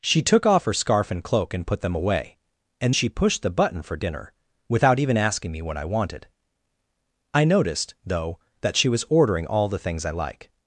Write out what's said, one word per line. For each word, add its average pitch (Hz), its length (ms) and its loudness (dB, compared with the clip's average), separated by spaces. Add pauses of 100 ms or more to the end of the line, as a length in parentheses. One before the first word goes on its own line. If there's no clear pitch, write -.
She - 200 2
took 220 240 4
off 202 200 4
her 107 80 0
scarf 104 380 0
and 87 120 -6
cloak 107 300 -2
and 90 120 -4
put - 160 -4
them 90 140 -2
away, 87 420 -2 (440)
and 127 120 2
she 120 160 0
pushed - 340 -2
the 98 80 -2
button 87 320 0
for 80 140 -8
dinner 80 380 -8 (340)
without 127 320 4
even 131 160 0
asking 104 360 -2
me 80 100 -8
what 78 160 -6
I 73 80 -8
wanted. 87 400 -4 (1080)
I 143 100 4
noticed, 156 500 0 (120)
though, 85 320 -4 (240)
that 95 140 -2
she - 120 2
was 117 200 0
ordering 107 380 4
all 104 220 0
the 98 100 -2
things 82 260 -4
I 82 60 -2
like. 78 400 -8 (160)